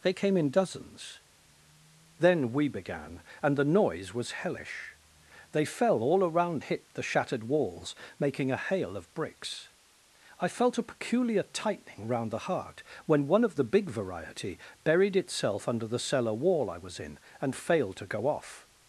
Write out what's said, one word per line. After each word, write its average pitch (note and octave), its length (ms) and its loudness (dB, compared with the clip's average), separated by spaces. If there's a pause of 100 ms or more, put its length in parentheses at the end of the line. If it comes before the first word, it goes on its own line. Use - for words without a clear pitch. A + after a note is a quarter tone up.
They F#3 120 2
came G3 240 2
in D3+ 140 4
dozens. - 680 -2 (960)
Then D#3 340 4
we C#3+ 160 2
began, F2 540 -8 (200)
and C#3+ 140 4
the C#3+ 80 2
noise G2+ 500 2
was A#2+ 180 -4
hellish. - 640 -8 (560)
They D3+ 140 2
fell G3+ 340 2
all E3+ 240 4
around E3+ 400 0
hit - 360 -6
the - 80 -8
shattered B2 420 0
walls, A2 500 -2 (240)
making C#3 320 0
a B2+ 60 2
hail A#2+ 400 -2
of F#2 180 -12
bricks. - 540 -8 (720)
I F3+ 80 0
felt A#3+ 300 2
a A3+ 40 0
peculiar A#3 600 0
tightening - 680 -6
round A#2 220 0
the G#2+ 160 -4
heart - 360 -4 (240)
when D3 200 6
one G3+ 180 6
of G3 120 0
the C#3+ 80 2
big F#3 260 2
variety F#2 680 -6 (260)
buried F#3 320 4
itself - 520 0
under A#2 180 -2
the A#2 120 -2
cellar A#2+ 340 0
wall C3+ 380 2
I E2+ 80 -8
was F2 200 -12
in D2+ 220 -12 (200)
and C3+ 140 -2
failed B2+ 440 0
to G#2 80 -10
go G#2+ 200 -4
off. - 400 -4 (240)